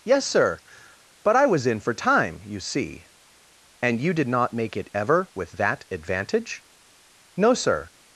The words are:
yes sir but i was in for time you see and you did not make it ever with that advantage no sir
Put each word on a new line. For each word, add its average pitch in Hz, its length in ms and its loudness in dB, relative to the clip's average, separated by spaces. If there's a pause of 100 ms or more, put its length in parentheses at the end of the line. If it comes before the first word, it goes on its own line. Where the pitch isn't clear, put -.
yes 269 220 2
sir 107 320 2 (640)
but 214 140 4
i 277 100 6
was 156 220 2
in 113 120 0
for 117 140 -2
time 117 500 0
you 101 160 -10
see 92 460 -8 (760)
and 120 200 0
you 175 120 0
did 156 140 0
not 120 260 0
make 113 220 -4
it 98 200 -8
ever 143 400 0
with 90 180 -8
that 107 380 -2
advantage 95 760 -4 (720)
no 214 160 4
sir 87 380 -2 (240)